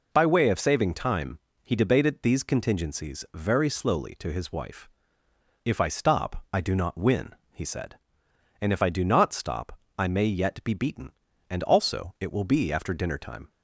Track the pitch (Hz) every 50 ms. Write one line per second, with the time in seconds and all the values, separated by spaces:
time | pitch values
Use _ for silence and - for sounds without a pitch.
0 | _ _ _ 151 165 160 160 180 147 113 95 - - 143 143 123 110 90 82 -
1 | - 131 110 85 71 64 65 - _ _ _ _ _ - 127 101 113 92 123 139
2 | 147 151 139 _ - 120 127 135 - - 147 123 - 117 107 85 85 76 71 -
3 | 78 76 67 - - _ - 82 78 98 117 135 156 147 - - - 127 92 76
4 | 60 - - _ - 85 78 92 87 - - 80 62 - - - - - _ _
5 | _ _ _ _ _ _ _ _ _ _ _ _ _ 120 110 - 92 78 - -
6 | - 160 147 - - - - - - _ - 95 85 - 95 95 87 85 - -
7 | 87 123 131 80 57 - - _ _ _ _ - 78 - - - - - - _
8 | _ _ _ _ _ _ _ _ _ _ _ _ 104 104 101 - 104 92 82 92
9 | 90 90 113 156 196 - - - - - 60 57 - - - - _ _ _ -
10 | 95 90 90 98 104 110 101 87 92 95 - - _ 113 107 90 123 139 - -
11 | 131 - _ _ _ _ _ _ _ _ 92 90 - - - 208 - - - -
12 | - 90 - _ 95 82 - 101 101 92 131 160 117 76 73 78 - - 90 82
13 | 92 85 76 - - - - 57 - - _ _